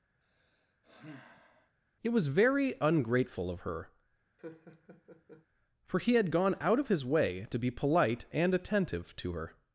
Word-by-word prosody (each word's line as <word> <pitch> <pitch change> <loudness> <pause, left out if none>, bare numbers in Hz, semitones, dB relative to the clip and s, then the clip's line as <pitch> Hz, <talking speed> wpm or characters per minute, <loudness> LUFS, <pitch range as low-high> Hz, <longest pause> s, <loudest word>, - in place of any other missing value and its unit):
It 230 - -2
was 230 -10 +2
very 255 - +3
ungrateful 125 - +1
of 90 - -9
her, - - -9 1.9
for 185 - -2
he 240 +6 +1
had 220 -8 +4
gone 185 +4 +2
out 200 - +3
of 290 -5 -2
his 170 -10 +1
way 115 - 0
to 125 - -3
be 125 +1 -2
polite 130 -4 +1
and 175 +4 +1
attentive 180 - -2
to 90 - -6
her. 80 -1 -9
160 Hz, 130 wpm, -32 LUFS, 120-200 Hz, 1.9 s, had